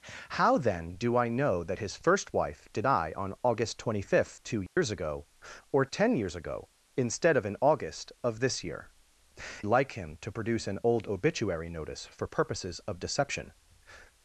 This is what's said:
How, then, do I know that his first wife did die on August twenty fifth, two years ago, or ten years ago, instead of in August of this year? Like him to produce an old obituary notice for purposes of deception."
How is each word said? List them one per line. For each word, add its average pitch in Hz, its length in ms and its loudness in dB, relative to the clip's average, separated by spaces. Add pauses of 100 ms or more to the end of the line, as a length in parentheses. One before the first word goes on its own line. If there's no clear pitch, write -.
(280)
How, 226 280 4
then, 90 380 0
do 117 200 0
I 120 140 6
know 117 340 2
that 87 140 -2
his 101 180 -6
first - 380 2
wife 78 400 -2
did 117 140 0
die 104 360 2
on 98 260 -6
August 113 340 0
twenty 107 240 -2
fifth, 120 440 2
two 110 160 -2
years 123 280 0
ago, 80 380 -4 (460)
or 135 120 6
ten 220 300 2
years 92 220 -2
ago, 73 320 -8 (260)
instead 135 400 2
of 113 100 4
in 104 160 -2
August 127 520 0 (100)
of 113 160 -2
this 127 240 0
year? 73 300 -10 (720)
Like 120 260 4
him 78 300 -10
to - 100 -8
produce 113 380 -2
an 98 160 -4
old 117 240 4
obituary 92 640 -2
notice 82 360 -8
for - 220 -8
purposes 98 580 -4
of 90 140 -8
deception." - 520 -4 (720)